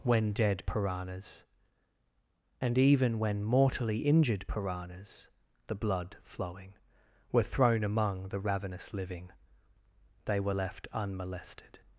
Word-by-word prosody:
When 110 -4 +3
dead 100 -4 +2
piranhas, 95 -2 -3 1.2
and 125 -2 0
even 130 -3 +6
when 105 -2 0
mortally 120 -1 +3
injured 145 -10 +4
piranhas, 90 -1 -6 0.4
the 110 - -3
blood 95 -3 -2
flowing, 95 0 -8 0.6
were - - +5
thrown 120 -4 +3
among 100 -3 0
the 100 - -3
ravenous 95 -1 -3
living, 90 -1 -7 0.9
they 105 -2 +1
were 100 0 0
left 95 -1 -4
unmolested. 95 -4 -6
100 Hz, 110 wpm, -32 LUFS, 95-110 Hz, 1.2 s, even